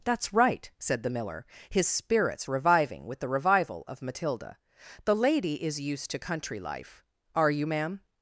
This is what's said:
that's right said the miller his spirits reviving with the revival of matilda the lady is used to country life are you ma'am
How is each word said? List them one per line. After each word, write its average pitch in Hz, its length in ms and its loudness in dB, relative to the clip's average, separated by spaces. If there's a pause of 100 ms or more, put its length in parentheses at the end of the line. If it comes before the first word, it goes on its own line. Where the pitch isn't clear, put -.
that's - 300 -2
right 233 460 4
said 117 240 0
the 123 60 0
miller 107 360 -4 (240)
his - 180 2
spirits - 640 0
reviving 135 580 2
with 117 140 -8
the 135 100 -4
revival 139 580 2
of - 140 -12
matilda 127 560 -6 (480)
the 208 100 4
lady 214 480 2
is 151 180 -4
used 143 300 -6
to - 80 -4
country 151 420 -6
life 73 440 -10 (320)
are 156 160 4
you 147 140 0
ma'am 156 360 -2 (200)